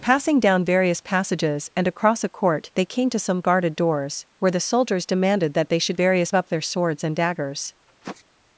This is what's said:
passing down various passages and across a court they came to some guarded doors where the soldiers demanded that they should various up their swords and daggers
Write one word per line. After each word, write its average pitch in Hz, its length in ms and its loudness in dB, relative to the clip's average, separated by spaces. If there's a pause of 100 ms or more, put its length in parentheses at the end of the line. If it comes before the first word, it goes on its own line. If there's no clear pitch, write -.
passing 277 380 2
down 185 260 4
various 180 340 2
passages 165 760 -2
and 180 100 0
across 220 380 0
a 196 60 -4
court - 440 -2
they 185 120 0
came 247 240 -2
to 220 100 -4
some 185 220 -2
guarded 180 340 0
doors 151 500 -2 (120)
where 190 140 2
the 175 80 0
soldiers 233 440 0
demanded 185 480 0
that 160 160 0
they 170 100 2
should 175 220 -2
various 180 380 2
up 180 160 0
their 160 100 -2
swords 170 420 -4
and 156 140 -2
daggers 165 560 -4 (840)